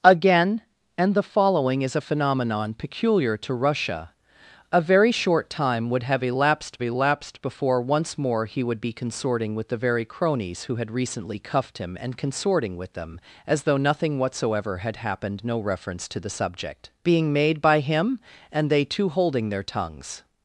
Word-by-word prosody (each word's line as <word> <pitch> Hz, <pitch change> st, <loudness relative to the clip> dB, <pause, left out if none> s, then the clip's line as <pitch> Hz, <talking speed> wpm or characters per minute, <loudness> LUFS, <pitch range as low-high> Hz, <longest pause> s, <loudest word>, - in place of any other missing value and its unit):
Again 185 Hz, +4 st, +7 dB, 0.3 s
(and 180 Hz, +4 st, +3 dB
the 205 Hz, -, +4 dB
following 160 Hz, -11 st, +2 dB
is 130 Hz, +2 st, -3 dB
a 145 Hz, -3 st, -2 dB
phenomenon 125 Hz, -8 st, 0 dB
peculiar 180 Hz, -, 0 dB
to 105 Hz, +5 st, -5 dB
Russia) 125 Hz, -, -1 dB, 0.6 s
a 175 Hz, -, +6 dB
very 190 Hz, +7 st, +6 dB
short 175 Hz, -7 st, +2 dB
time 120 Hz, -6 st, -1 dB
would 125 Hz, 0 st, +1 dB
have 130 Hz, +1 st, 0 dB
elapsed 140 Hz, +3 st, +1 dB
elapsed 135 Hz, +4 st, -1 dB
before 130 Hz, -1 st, 0 dB
once 150 Hz, +5 st, 0 dB
more 120 Hz, -6 st, -1 dB
he 130 Hz, +5 st, -4 dB
would 120 Hz, -3 st, -3 dB
be 120 Hz, 0 st, -4 dB
consorting 115 Hz, -2 st, -3 dB
with 110 Hz, -, -6 dB
the 125 Hz, -, -1 dB
very 120 Hz, -1 st, 0 dB
cronies 115 Hz, -, -2 dB
who 125 Hz, -, -4 dB
had 115 Hz, -2 st, -5 dB
recently 120 Hz, -3 st, -4 dB
cuffed -, -, -3 dB
him 90 Hz, 0 st, -8 dB
and 125 Hz, 0 st, -7 dB
consorting 140 Hz, -, -1 dB
with 90 Hz, +1 st, -10 dB
them 85 Hz, 0 st, -11 dB, 0.2 s
as 150 Hz, -1 st, 0 dB
though 145 Hz, -3 st, +3 dB
nothing 145 Hz, +1 st, +1 dB
whatsoever 105 Hz, -6 st, -1 dB
had 110 Hz, +3 st, -6 dB
happened 100 Hz, -1 st, -5 dB
no 120 Hz, -1 st, -2 dB
reference 95 Hz, -4 st, -5 dB
to -, -, -7 dB
the -, -, -8 dB
subject -, -, -6 dB
being 165 Hz, -3 st, +3 dB
made 150 Hz, +1 st, +2 dB
by 155 Hz, -1 st, +7 dB
him, 160 Hz, -, 0 dB, 0.3 s
and 150 Hz, 0 st, 0 dB
they 145 Hz, -1 st, +5 dB
too 200 Hz, +4 st, 0 dB
holding 155 Hz, -, 0 dB
their 100 Hz, -1 st, -3 dB
tongues. 80 Hz, -8 st, -7 dB
130 Hz, 175 wpm, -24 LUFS, 110-155 Hz, 0.6 s, Again